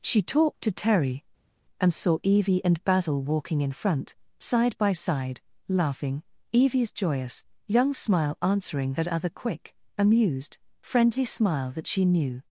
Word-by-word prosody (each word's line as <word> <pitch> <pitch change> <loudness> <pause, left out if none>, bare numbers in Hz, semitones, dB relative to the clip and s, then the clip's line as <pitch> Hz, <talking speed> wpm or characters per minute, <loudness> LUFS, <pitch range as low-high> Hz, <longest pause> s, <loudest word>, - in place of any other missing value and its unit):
She 215 - +4
talked 305 - +1
to 220 - +1
Terry, 165 - 0 0.6
and 180 -1 +3
saw 165 0 +3
Evie 195 -1 +2
and 175 -1 +2
Basil 175 -7 +1
walking 150 +1 -2
in 140 -1 -2
front, 150 -1 -3 0.2
side 240 -1 +2
by 205 -2 +2
side, 135 -8 -1 0.3
laughing, 145 -5 -2 0.3
Evie's 250 -2 +3
joyous, 140 -10 -3 0.2
young 250 +6 +3
smile 165 - +1
answering 165 -9 -1
that 165 +4 -2
other 170 0 -2
quick, 235 +7 -8 0.2
amused, 200 - +2 0.2
friendly 245 +1 +2
smile 160 - 0
that 160 +4 -8
she 190 -2 +2
knew. 145 -8 0
180 Hz, 145 wpm, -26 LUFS, 145-210 Hz, 0.6 s, She